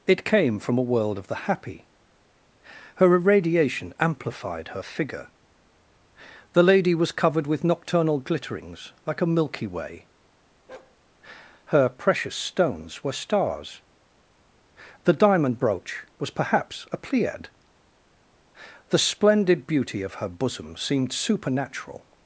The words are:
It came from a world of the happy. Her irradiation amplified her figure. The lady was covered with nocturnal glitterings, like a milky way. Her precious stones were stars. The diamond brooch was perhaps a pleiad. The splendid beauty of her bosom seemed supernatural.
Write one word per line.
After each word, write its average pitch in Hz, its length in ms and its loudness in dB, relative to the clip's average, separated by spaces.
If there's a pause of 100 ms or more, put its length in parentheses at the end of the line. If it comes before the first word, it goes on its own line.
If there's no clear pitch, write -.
It 185 180 2
came 139 340 2
from 123 180 0
a 123 120 0
world 107 300 0
of 98 80 -14
the - 180 -8
happy. - 420 -6 (1080)
Her 180 200 6
irradiation 170 840 2
amplified 107 720 -4
her 95 140 -8
figure. - 480 -8 (1200)
The 175 100 6
lady 180 320 4
was 160 160 0
covered 156 360 0
with 147 160 -2
nocturnal 165 560 0
glitterings, 92 760 -8 (120)
like 156 160 -4
a 175 60 2
milky 160 400 0
way. 82 400 -10 (1600)
Her 135 220 4
precious - 480 -2
stones 85 680 -4
were 135 100 -4
stars. 98 680 -4 (1200)
The 175 100 4
diamond 156 460 4
brooch - 460 -2 (120)
was - 140 -8
perhaps - 600 -2
a - 60 -8
pleiad. - 480 -4 (1400)
The 175 100 2
splendid 196 680 2
beauty 127 360 -2
of 95 140 -6
her 104 120 -6
bosom 87 480 -6
seemed 131 360 -2
supernatural. - 960 -4 (200)